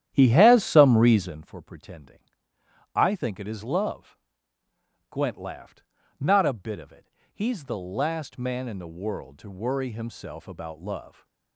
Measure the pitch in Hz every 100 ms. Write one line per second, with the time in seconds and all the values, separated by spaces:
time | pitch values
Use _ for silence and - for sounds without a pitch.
0 | _ - 131 127 220 240 - 160 139 113
1 | 120 110 87 78 - 90 - 82 - 82
2 | 71 _ _ _ _ _ _ _ _ 107
3 | 156 208 123 98 101 110 113 165 208 67
4 | _ _ _ _ _ _ _ _ _ _
5 | _ 135 139 101 92 73 - _ _ _
6 | _ _ 143 202 165 113 110 98 73 78
7 | _ _ _ _ 226 208 135 107 90 101
8 | 151 165 147 - 127 127 127 101 85 82
9 | 104 92 67 71 104 95 117 135 131 110
10 | 117 - 87 76 - 87 80 78 95 92
11 | - _ _ _ _